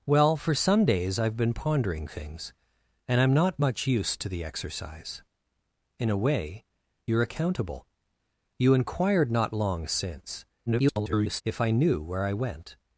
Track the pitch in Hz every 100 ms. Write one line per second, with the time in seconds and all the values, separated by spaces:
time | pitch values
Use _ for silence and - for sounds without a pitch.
0 | - 147 151 156 - 147 - 208 175 95
1 | 90 95 113 113 117 117 151 151 104 78
2 | 80 - 76 78 - _ _ _ _ _
3 | - 123 131 139 185 - 143 - - 120
4 | 92 - 98 90 78 - 76 - 80 80
5 | - - _ _ _ _ _ _ _ _
6 | 113 101 127 135 78 101 _ _ _ _
7 | - 113 117 - 165 185 90 67 _ _
8 | _ _ _ _ _ _ 127 131 123 -
9 | 185 196 131 117 110 107 101 85 80 -
10 | 92 76 - - - _ - 117 139 -
11 | 107 107 107 - - - 113 113 170 85
12 | 78 92 98 104 127 80 - - _